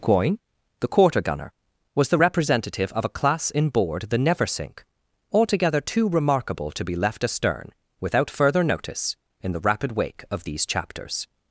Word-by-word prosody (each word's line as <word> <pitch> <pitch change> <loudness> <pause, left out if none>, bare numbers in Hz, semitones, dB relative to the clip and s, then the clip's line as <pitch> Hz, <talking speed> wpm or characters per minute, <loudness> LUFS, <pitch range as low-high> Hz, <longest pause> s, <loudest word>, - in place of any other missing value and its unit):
Quoin, 195 +8 +3 0.4
the - - -1
quarter 175 - +5
gunner, 75 -5 -5 0.4
was 140 -2 +2
the 175 - +4
representative 150 - +2
of 115 - -2
a - - -1
class 145 +3 +1
in 150 +1 +1
board 95 - -1
the 115 - +2
Neversink, 165 +7 -1 0.5
altogether 190 -8 +3
too 225 +9 0
remarkable 140 - 0
to - - -6
be 90 0 -4
left 105 +6 -1
astern, 120 - -1 0.3
without - - +1
further 145 +5 +3
notice, 155 - -2 0.3
in 95 - -3
the 85 - -5
rapid 105 +5 0
wake 110 - -4
of - - -5
these 75 0 -1
chapters. - - -4
140 Hz, 160 wpm, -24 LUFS, 105-170 Hz, 0.5 s, quarter